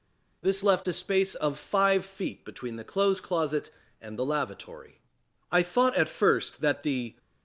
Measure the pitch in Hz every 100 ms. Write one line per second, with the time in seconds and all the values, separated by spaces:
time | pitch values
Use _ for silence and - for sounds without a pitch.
0 | _ _ _ _ 185 190 202 180 185 170
1 | - 190 190 - 151 139 - 196 196 196
2 | - - 170 98 - 101 123 113 110 196
3 | 196 190 - 170 151 147 - _ _ _
4 | 110 107 131 151 117 98 - 78 67 _
5 | _ _ _ _ _ 180 180 247 254 196
6 | 156 - 196 127 - - 147 143 151 131
7 | 120 _ _ _